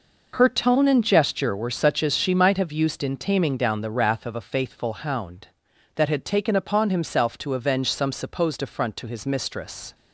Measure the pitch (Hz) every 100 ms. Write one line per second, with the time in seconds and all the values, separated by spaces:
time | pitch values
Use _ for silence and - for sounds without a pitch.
0 | _ _ _ - 247 - 247 247 277 262
1 | 208 185 - - 127 98 120 - 151 -
2 | 151 - - 185 185 196 170 151 156 -
3 | 135 135 - 196 160 131 120 107 110 113
4 | 110 110 120 113 - 135 131 - 117 107
5 | 151 127 90 92 - _ _ _ _ -
6 | 147 147 - 208 208 202 - 208 214 185
7 | 160 147 117 - 143 131 127 131 127 -
8 | 139 - 135 - 170 - 139 - 120 -
9 | 113 113 139 135 - - 80 - - _
10 | _